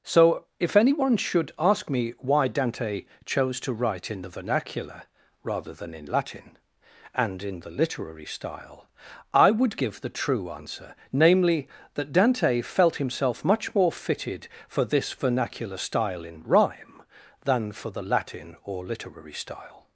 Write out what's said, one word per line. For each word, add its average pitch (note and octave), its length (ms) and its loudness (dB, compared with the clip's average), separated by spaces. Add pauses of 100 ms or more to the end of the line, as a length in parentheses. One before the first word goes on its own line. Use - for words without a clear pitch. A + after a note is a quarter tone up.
So E3 420 6 (140)
if E3+ 160 -2
anyone C4 420 6
should - 420 0
ask F#3 300 2
me A#2+ 280 0
why C3+ 300 2
Dante A2+ 580 -2 (200)
chose C3 360 -2
to C3 120 -4
write G#2+ 360 -2
in G2 140 -6
the F#2 60 -10
vernacular F#2+ 760 -4 (400)
rather F2 300 -4
than E2 200 -10
in D#2 120 -12
Latin - 520 -6 (560)
and G2 300 -2
in G2 160 -6
the E2+ 100 -12
literary E2 560 -4
style, - 600 -12 (460)
I D3+ 180 8
would A3+ 260 0
give A2+ 240 -2
the B2 80 -6
true G#2+ 400 -2
answer, - 460 -12 (160)
namely, E3+ 560 4 (260)
that D3 200 -6
Dante E3+ 480 4
felt E3+ 340 4
himself B2+ 500 -2
much G3 300 0
more F#3 160 4
fitted - 560 -6 (200)
for C3+ 180 0
this C#3 280 0
vernacular B2 640 -2
style F#2+ 480 -2
in E2 180 -14
rhyme, - 600 2 (400)
than A#2 280 0
for - 200 -8
the G2 120 -8
Latin F#2 600 -2
or F#2 220 -8
literary D#2+ 480 -10
style. - 640 -14